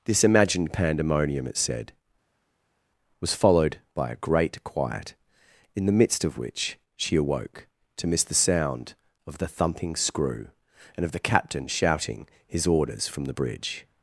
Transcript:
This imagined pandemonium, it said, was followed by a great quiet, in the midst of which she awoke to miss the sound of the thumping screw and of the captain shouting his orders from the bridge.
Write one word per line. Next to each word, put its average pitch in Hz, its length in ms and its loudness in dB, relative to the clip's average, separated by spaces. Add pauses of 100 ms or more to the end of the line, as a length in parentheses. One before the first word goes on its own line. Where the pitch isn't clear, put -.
This - 180 2
imagined 101 500 4
pandemonium, 76 720 0
it - 120 -8
said, 58 340 -4 (1300)
was - 120 -4
followed 85 440 4 (180)
by 65 140 -4
a 60 80 -10
great 82 480 0
quiet, 58 480 -6 (600)
in 98 120 -2
the 101 80 4
midst - 320 4
of 78 120 -4
which - 400 -8 (200)
she - 180 -2
awoke 71 520 -2 (280)
to - 120 -6
miss 82 160 0
the - 100 -6
sound 71 600 0 (320)
of 76 120 -14
the 90 100 -4
thumping 85 480 -4
screw 62 520 -4 (500)
and 87 80 0
of 82 80 -6
the 85 60 -6
captain 71 480 0
shouting 78 600 0 (180)
his 85 220 -2
orders 78 400 2
from 71 160 -8
the 65 100 -6
bridge. - 540 -6 (160)